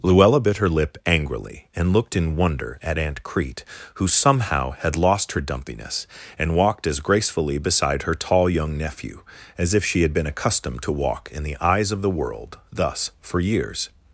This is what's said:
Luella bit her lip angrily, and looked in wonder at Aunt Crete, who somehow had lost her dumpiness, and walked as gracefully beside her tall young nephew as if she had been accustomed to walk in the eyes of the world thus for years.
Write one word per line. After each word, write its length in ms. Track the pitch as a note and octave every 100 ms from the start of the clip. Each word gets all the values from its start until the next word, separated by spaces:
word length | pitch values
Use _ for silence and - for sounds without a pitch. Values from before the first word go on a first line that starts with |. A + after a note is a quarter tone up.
Luella 360 | F2+ F#2 G2 C#3
bit 180 | G#2 G2
her 120 | G2
lip 280 | D#2 D2 -
angrily, 600 | - E2 C#2+ A#1 G1+ - _
and 180 | - F2
looked 220 | G2+ A#2+
in 200 | F#2+ D#2+
wonder 440 | D#2 F2+ C#2 A#1 -
at 160 | D#2+ D#2+
Aunt 240 | D#2 C#2+
Crete, 420 | - F#2+ C2+ - - - -
who 120 | - F#2+
somehow 640 | - C#3 C3+ G#2+ C#2+ C2
had 240 | C#2+ E2
lost 380 | D#2 F2+ G2 -
her 80 | -
dumpiness, 680 | C#2 C2 C2 A1 - - - - - -
and 160 | D#2+
walked 320 | E2 G2+ G#2+ E2
as 120 | C#2+
gracefully 600 | D2 G#2 - - D2+ C#2+
beside 440 | E2+ - C#2+ C#2+
her 120 | D#2+
tall 340 | D#2+ - F#2 F2+
young 260 | E2 D#2 D2+
nephew 420 | D#2 - A#1 - - - - -
as 160 | F2
if 100 | -
she 160 | - F2+
had 140 | E2
been 120 | D#2 D2+
accustomed 560 | - A#2+ - D2 B1
to 100 | -
walk 380 | D2 C2+ - -
in 100 | D2
the 140 | D2 C#2+
eyes 320 | E2+ G2 G#2
of 80 | G2+
the 100 | G2
world 480 | E2+ B1 G#1+ G#1+ - _
thus 400 | - D#2 - - _
for 220 | - F2
years. 480 | F2+ G#2+ A#1 - - _ _